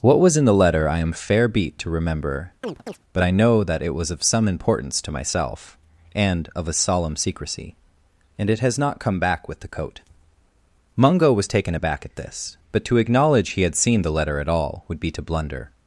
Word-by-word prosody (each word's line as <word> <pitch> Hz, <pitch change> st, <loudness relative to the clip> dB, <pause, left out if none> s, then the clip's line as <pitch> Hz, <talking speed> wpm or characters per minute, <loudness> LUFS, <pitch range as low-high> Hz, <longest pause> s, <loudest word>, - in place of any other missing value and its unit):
What 135 Hz, +6 st, +6 dB
was 180 Hz, -3 st, +6 dB
in 150 Hz, -3 st, +4 dB
the 100 Hz, -4 st, +6 dB
letter 80 Hz, -4 st, +4 dB
I 85 Hz, -, -1 dB
am 80 Hz, 0 st, -2 dB
fair 110 Hz, +7 st, +2 dB
beat 110 Hz, -, -2 dB
to -, -, -7 dB
remember, 80 Hz, 0 st, -4 dB, 0.6 s
but 90 Hz, -, +1 dB
I 90 Hz, -, +3 dB
know 110 Hz, +3 st, +4 dB
that 80 Hz, -5 st, -3 dB
it 85 Hz, -, -3 dB
was 85 Hz, +1 st, -4 dB
of 85 Hz, -, -7 dB
some 115 Hz, -2 st, +4 dB
importance 75 Hz, -7 st, -1 dB
to -, -, -10 dB
myself, -, -, -5 dB, 0.4 s
and 95 Hz, -6 st, 0 dB
of 90 Hz, -2 st, -6 dB
a 85 Hz, -, -4 dB
solemn 85 Hz, -1 st, 0 dB
secrecy, -, -, -5 dB, 0.6 s
and 105 Hz, 0 st, -2 dB
it 110 Hz, 0 st, +1 dB
has 130 Hz, 0 st, 0 dB
not 145 Hz, 0 st, -2 dB
come 95 Hz, -6 st, -2 dB
back 90 Hz, +1 st, -1 dB
with -, -, -11 dB
the -, -, -15 dB
coat." -, -, -10 dB, 1.0 s
Mungo 140 Hz, +3 st, +6 dB
was 100 Hz, -2 st, 0 dB
taken 100 Hz, -4 st, -1 dB
aback 80 Hz, -, -4 dB
at -, -, -18 dB
this, -, -, -10 dB
but -, -, -1 dB
to 120 Hz, -, +2 dB
acknowledge 125 Hz, +1 st, +3 dB
he 95 Hz, -, -1 dB
had 85 Hz, -3 st, +1 dB
seen 115 Hz, -6 st, +3 dB
the 80 Hz, -, -2 dB
letter 75 Hz, -2 st, -2 dB
at 75 Hz, -, -6 dB
all 80 Hz, -4 st, -2 dB
would -, -, -8 dB
be -, -, -3 dB
to -, -, -10 dB
blunder. 75 Hz, -5 st, -6 dB
90 Hz, 210 wpm, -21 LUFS, 80-115 Hz, 1.0 s, What